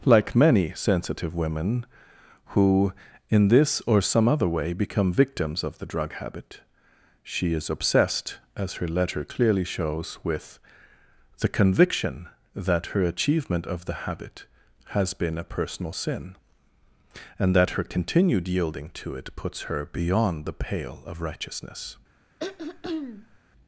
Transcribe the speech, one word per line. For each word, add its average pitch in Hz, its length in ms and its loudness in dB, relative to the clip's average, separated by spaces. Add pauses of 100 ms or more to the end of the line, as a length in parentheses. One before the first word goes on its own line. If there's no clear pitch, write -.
Like 113 280 6
many 113 400 4
sensitive 87 640 0
women 82 500 -2 (640)
who 98 440 4 (380)
in 104 200 6
this 139 320 4
or 107 200 4
some 110 260 2
other 120 220 2
way 82 240 -2
become 95 400 0
victims 82 500 0
of 78 140 -8
the - 80 -10
drug 78 280 -6
habit, - 480 -12 (600)
she - 320 -2
is 78 160 -4
obsessed, - 720 0 (160)
as 98 200 -6
her 90 120 -4
letter 85 360 -2
clearly 104 400 2
shows, 80 600 -6
with 80 340 -6 (800)
the - 120 0
conviction 95 760 2 (280)
that 87 320 0
her 98 160 0
achievement 90 640 -2
of 87 180 -6
the - 240 -6
habit - 380 -12 (380)
has 98 280 -2
been 82 240 -2
a 85 60 -6
personal 82 500 -6
sin, 92 460 -8 (1000)
and 92 160 4
that 90 180 6
her 92 120 -2
continued 104 640 0
yielding 80 440 -2
to 71 240 -10
it - 200 -14
puts - 280 -8
her 73 200 -4
beyond 87 640 0
the 85 80 -8
pale 69 500 -6
of 82 160 -12
righteousness. - 760 -10 (1700)